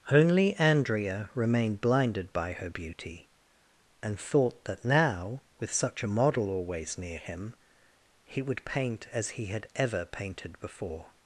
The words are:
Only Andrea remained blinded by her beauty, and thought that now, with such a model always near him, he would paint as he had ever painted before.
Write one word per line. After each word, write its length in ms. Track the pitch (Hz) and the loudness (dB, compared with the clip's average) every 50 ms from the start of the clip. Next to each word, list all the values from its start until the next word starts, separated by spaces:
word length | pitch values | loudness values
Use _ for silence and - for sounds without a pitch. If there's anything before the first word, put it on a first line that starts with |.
| _ - | _ 6
Only 460 | 135 147 160 170 175 190 196 196 202 | 6 8 8 8 6 4 4 2 2
Andrea 720 | - 160 156 156 147 131 - 113 107 104 95 95 101 107 - - | 4 4 6 6 6 4 2 0 0 0 -2 -4 -4 -6 -6 -2
remained 440 | 127 117 113 120 120 113 110 104 101 | 0 2 4 4 4 4 2 0 2
blinded 540 | - 117 123 135 135 120 101 98 90 92 _ | 2 4 4 4 4 2 0 -2 -6 -4 _
by 200 | 87 82 87 | -4 -4 -4
her 180 | 87 - 95 87 | -6 -8 -8 -8
beauty, 640 | 85 - 82 80 82 - - 82 82 87 - _ _ _ _ _ _ _ _ _ _ _ _ _ _ _ | -8 -8 -10 -10 -10 -10 -12 -12 -12 -14 -18 _ _ _ _ _ _ _ _ _ _ _ _ _ _ _
and 160 | - 107 104 - | -6 -6 -4 -4
thought 460 | - - - 147 131 120 - - _ | -6 2 4 4 4 4 0 -6 _
that 200 | - 95 - - | -10 -8 -4 0
now, 580 | 120 135 156 165 143 101 87 90 101 123 135 _ _ _ _ | 4 4 6 4 4 0 -2 -6 -8 -8 -10 _ _ _ _
with 140 | 113 - | -8 -4
such 300 | - - - 123 - - | -2 -2 -2 -2 -2 -4
a 60 | - | -4
model 440 | 104 101 113 127 151 143 127 107 98 | -2 2 4 4 4 4 2 0 0
always 480 | 95 92 90 87 87 82 80 - - - | -2 -2 -2 -4 -4 -6 -6 -8 -8 -8
near 200 | 90 87 82 80 | -8 -8 -8 -10
him, 360 | - - 85 85 98 113 123 _ _ _ _ _ _ _ _ _ _ _ _ _ | -8 -10 -8 -8 -8 -10 -12 _ _ _ _ _ _ _ _ _ _ _ _ _
he 200 | _ - - 139 | _ -8 -6 -6
would 220 | 131 135 127 - _ | -4 -4 -6 -6 _
paint 420 | - - 143 131 123 113 - - - | -4 -2 -2 -2 -2 -2 -6 -8 -6
as 200 | - 120 107 - | -4 -4 -4 -4
he 160 | - - 110 | -6 -8 -6
had 220 | 95 104 110 - - _ | -6 -6 -8 -8 -8 _
ever 300 | - 135 120 110 90 87 | -2 -2 0 0 -4 -4
painted 560 | - - - 101 98 92 - - 87 82 _ | -6 -8 -8 -8 -8 -8 -10 -12 -14 -14 _
before. 460 | - 87 - - 110 87 80 80 82 - _ _ _ | -14 -14 -10 -8 -8 -8 -8 -10 -12 -18 _ _ _